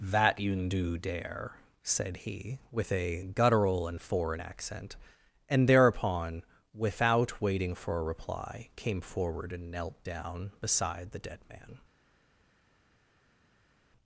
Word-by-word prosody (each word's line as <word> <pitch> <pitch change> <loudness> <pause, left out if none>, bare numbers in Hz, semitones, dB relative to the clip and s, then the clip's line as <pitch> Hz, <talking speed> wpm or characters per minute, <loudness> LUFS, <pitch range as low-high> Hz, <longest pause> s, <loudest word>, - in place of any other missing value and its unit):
"That 105 +2 +5
you 95 -2 -1
do 90 -2 -1
dare," 85 0 -6 0.3
said - - 0
he, 105 +8 -8
with 110 -4 -2
a 90 -1 -2
guttural 100 -7 +5
and 85 -1 -8
foreign 80 -1 -2
accent, - - -9 0.5
and 130 -2 +5
thereupon, 90 -10 +6 0.3
without 115 +2 +2
waiting 95 -3 0
for 85 - -4
a 80 - -2
reply, 80 0 -7
came 95 -6 -3
forward 90 0 -5
and 85 -1 -9
knelt 85 -2 -8
down 85 +2 -8
beside - - +1
the - - -9
dead - - -12
man. - - -19
90 Hz, 120 wpm, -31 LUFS, 85-105 Hz, 0.5 s, thereupon